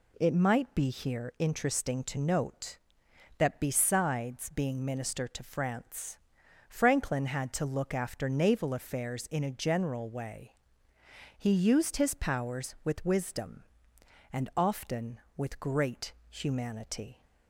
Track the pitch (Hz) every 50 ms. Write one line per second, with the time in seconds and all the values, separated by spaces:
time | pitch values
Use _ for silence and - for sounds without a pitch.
0 | _ _ _ - 165 170 135 175 180 190 214 269 269 - _ - 143 131 127 -
1 | - 139 123 117 120 123 _ _ 160 156 156 - - 143 - - - - 127 131
2 | 131 - - 143 139 156 185 165 120 - - _ - - - _ _ _ _ _
3 | _ _ _ - - - - _ 156 139 - - 156 143 131 - - 254 208 190
4 | 180 156 131 120 117 123 123 - - - 151 147 143 135 131 131 131 135 135 131
5 | 127 - - - 127 120 - - 135 - - - 139 127 117 113 - _ - -
6 | - - - _ _ _ _ _ _ - - - - _ - - 233 247 269 277
7 | - - 147 139 139 131 135 143 131 131 - - 156 139 135 135 135 - - 131
8 | 123 117 - - 143 131 131 139 160 202 240 - 175 139 127 123 - - - 127
9 | 120 120 123 120 - - 156 156 143 139 127 - - 156 160 180 185 156 127 117
10 | 117 113 113 120 117 110 107 104 - - _ _ _ _ _ _ _ _ _ _
11 | _ - - - - - _ - - 202 202 185 180 214 247 302 330 - - -
12 | 285 277 - - - 165 135 123 120 120 123 127 127 - - - - 151 156 -
13 | - 175 185 196 180 - - - 107 - 58 - - _ _ _ _ _ _ -
14 | _ - - - - _ - 135 131 - - - 175 196 208 - - - 127 117
15 | 113 117 123 - _ _ _ - 139 135 - - - 143 135 147 143 127 120 -
16 | - - - - - - - - - 147 135 127 123 120 113 110 110 - - -
17 | 104 117 123 _ _ _ _ _ _